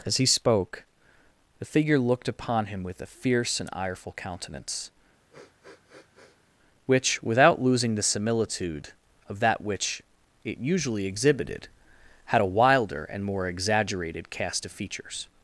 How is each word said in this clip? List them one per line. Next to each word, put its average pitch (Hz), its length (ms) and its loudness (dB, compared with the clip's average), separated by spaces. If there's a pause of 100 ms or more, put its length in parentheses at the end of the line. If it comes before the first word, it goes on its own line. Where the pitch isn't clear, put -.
As - 140 -2
he 131 80 2
spoke, - 600 2 (720)
the 123 60 -10
figure 151 340 2
looked 123 280 0
upon 113 400 -2
him 104 140 -8
with 90 200 -10
a - 60 -10
fierce 120 520 0
and 87 120 -8
ireful 92 460 -6
countenance, - 720 -10 (2000)
which, - 360 2
without 127 400 6
losing 123 320 2
the 104 80 0
similitude 104 880 -2 (400)
of 101 100 -10
that 110 240 2
which - 400 -4 (420)
it - 140 -6
usually 127 480 -2
exhibited, 98 600 0 (580)
had 117 160 4
a 98 60 2
wilder 107 680 2
and 101 120 -6
more 98 220 -4
exaggerated 92 840 -2
cast - 340 -6
of - 80 -12
features. - 560 -12 (140)